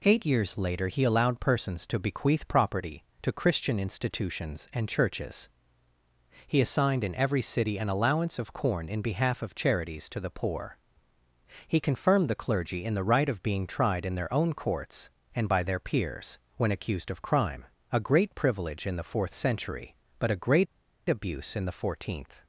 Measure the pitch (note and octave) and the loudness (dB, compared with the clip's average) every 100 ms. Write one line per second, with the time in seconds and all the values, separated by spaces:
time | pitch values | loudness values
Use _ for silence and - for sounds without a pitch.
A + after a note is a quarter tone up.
0 | G3 A3+ E3 B2 G2+ - F#2 F2+ F#2 C3+ | 6 4 4 2 2 0 -2 0 -2 2
1 | B2+ A2+ A#2+ A#2+ - A#2+ - F2 - G#2+ | 4 4 2 2 0 2 0 -6 -4 -2
2 | G2+ - C#3 D3+ - C#3 G#2+ F#2+ E2 E2+ | -2 0 0 0 2 2 2 -2 -6 -12
3 | _ _ - - F3 - - A2 F#2+ - | _ _ -4 2 2 2 0 0 -2 -2
4 | A#2+ - F#2+ - D#2 D2 - B2 A2 - | -4 -2 -4 -4 -6 -8 -6 -4 -2 2
5 | A2+ - B1+ - - _ _ _ _ _ | 0 0 -6 -8 -8 _ _ _ _ _
6 | _ _ _ - - C#3+ A#2+ - C#3 C3 | _ _ _ -20 0 2 4 2 2 2
7 | G#2 E2+ C3+ C#3 - - G#2+ G2+ G#2+ G2 | -2 0 0 2 0 0 0 0 -2 2
8 | A#2 D3+ E3+ - A2+ - C3+ F2+ D#2+ G#2+ | 2 2 -2 -4 -8 -2 0 0 -2 -2
9 | A2 F#2 C3 B2 G#2+ - C#3+ G2 E2 D#2 | -2 0 0 0 -6 0 2 2 -2 -8
10 | - G#2 F#2 - G#2+ D#2+ - - _ _ | -8 -6 -6 -4 -4 -4 -8 -14 _ _
11 | _ _ _ _ _ - - D#3+ - C3 | _ _ _ _ _ -20 0 0 2 2
12 | - G3 D3 G#2+ - G2+ E2+ F#2 G#2 G#2 | 4 4 4 0 0 0 0 -4 -2 0
13 | F#2+ B2 D3 G#2 A2 G2 F#2 - A#2 F2+ | 4 4 4 0 -2 -2 -2 0 2 2
14 | F#2 F#2 E2+ C#3 E3+ D3+ - E2 - - | -2 -4 0 0 0 0 -2 -2 -4 -6
15 | - _ _ - G#2+ F#2+ F2+ F#2 - C#3 | -6 _ _ -4 2 2 2 -2 0 0
16 | E2 - - - _ - A#2 G2+ - F#2 | 0 -4 -6 -8 _ 0 0 0 -2 -2
17 | - F#2 - D3 F#2+ C2 - _ _ A#2+ | -2 -8 0 2 2 -4 -16 _ _ -2
18 | G#2+ D3 G#3 - C3+ G2 E2+ D2+ G2 F2+ | 4 4 4 0 0 0 -4 -4 -4 -4
19 | - A2+ F#2 - C3 - - C2+ - _ | -2 -2 -2 0 -2 -2 -4 -8 -10 _
20 | _ _ A#2 F#2+ - D3+ F#3+ _ _ _ | _ _ -2 0 4 4 4 _ _ _
21 | - A#2+ G2 C#2+ - G#2+ F#2 - G#2 E2 | -4 -2 -2 -6 -4 -4 -4 -2 -4 -4
22 | - D#2+ C2 - | -6 -8 -10 -20